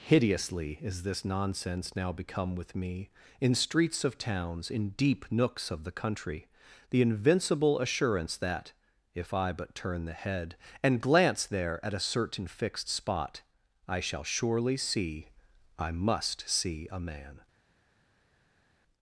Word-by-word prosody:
Hideously 90 Hz, -, +3 dB
is 95 Hz, -4 st, -6 dB
this 100 Hz, -2 st, -3 dB
nonsense 95 Hz, -2 st, -3 dB
now 90 Hz, -2 st, -2 dB
become 90 Hz, +1 st, -5 dB
with 90 Hz, -1 st, -9 dB
me 90 Hz, +1 st, -6 dB, 0.3 s
in 125 Hz, -2 st, +5 dB
streets 160 Hz, +7 st, +3 dB
of 140 Hz, -6 st, 0 dB
towns 85 Hz, -6 st, -4 dB
in 105 Hz, -5 st, -2 dB
deep 135 Hz, -1 st, +2 dB
nooks 120 Hz, +1 st, +1 dB
of 80 Hz, -4 st, -6 dB
the 90 Hz, -, -7 dB
country: 110 Hz, +1 st, -5 dB, 0.4 s
the 125 Hz, -, +6 dB
invincible 150 Hz, -, +5 dB
assurance 95 Hz, -8 st, +1 dB
that, -, -, -4 dB, 0.4 s
if 90 Hz, +1 st, -8 dB
I 95 Hz, -1 st, +1 dB
but -, -, -9 dB
turn 90 Hz, -3 st, -4 dB
the 80 Hz, -, -7 dB
head, 90 Hz, -2 st, -5 dB, 0.3 s
and 130 Hz, -3 st, +5 dB
glance 165 Hz, +6 st, +6 dB
there 85 Hz, -4 st, -3 dB
at -, -, -3 dB
a -, -, 0 dB
certain -, -, -1 dB
fixed -, -, -4 dB
spot -, -, -2 dB, 0.5 s
I -, -, -1 dB
shall -, -, -3 dB
surely 120 Hz, +2 st, +1 dB
see 80 Hz, -, -1 dB, 0.5 s
I 80 Hz, -, -2 dB
must 95 Hz, +6 st, 0 dB
see 85 Hz, -1 st, +1 dB
a 95 Hz, -, -7 dB
man. 75 Hz, -4 st, -10 dB
95 Hz, 140 wpm, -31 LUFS, 90-120 Hz, 0.5 s, the